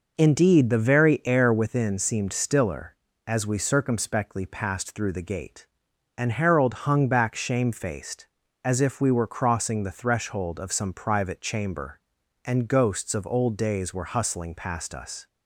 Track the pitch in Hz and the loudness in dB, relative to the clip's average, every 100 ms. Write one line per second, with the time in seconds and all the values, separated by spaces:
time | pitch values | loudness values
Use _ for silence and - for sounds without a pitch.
0 | _ - 156 139 180 170 120 117 113 143 | _ 4 4 6 8 8 6 2 4 6
1 | 160 143 - 127 123 110 110 127 110 95 | 6 4 0 2 4 2 0 0 -2 -2
2 | - 110 98 - - 147 110 71 82 _ | -2 -2 -4 -4 0 2 2 -2 -12 _
3 | _ _ - 113 104 104 - 139 135 113 | _ _ -4 -4 -2 -4 0 0 0 -4
4 | - 110 101 95 92 - 107 95 - - | -2 -4 -4 -8 -8 -6 -4 -4 -8 -4
5 | 104 90 85 92 65 - _ _ _ _ | -4 -4 -6 -6 -8 -18 _ _ _ _
6 | _ - 123 107 165 165 127 - - 143 | _ -4 -2 0 2 4 2 0 0 2
7 | 131 123 113 - - 123 123 110 90 71 | 4 2 2 -2 -4 0 0 -2 -8 -8
8 | - - - _ _ _ 127 127 135 - | -12 -16 -18 _ _ _ -2 0 0 2
9 | 139 120 113 - 123 113 - 110 95 - | 2 2 0 0 0 2 0 -2 -4 -4
10 | 120 117 - 104 90 78 92 - 98 - | -2 0 -2 -6 -6 -6 -6 -4 -4 -6
11 | - 104 92 85 - 113 101 80 69 - | -2 0 0 -6 -6 -4 -4 -6 -10 -14
12 | _ _ _ _ - 123 113 135 120 95 | _ _ _ _ -2 -2 2 2 2 0
13 | - 110 90 123 123 104 110 101 90 92 | -4 -6 -2 0 0 0 -2 -2 -4 -6
14 | 82 120 110 - 82 82 95 82 - 67 | -4 -4 -4 -6 -10 -8 -8 -8 -8 -12
15 | - - - _ | -14 -16 -18 _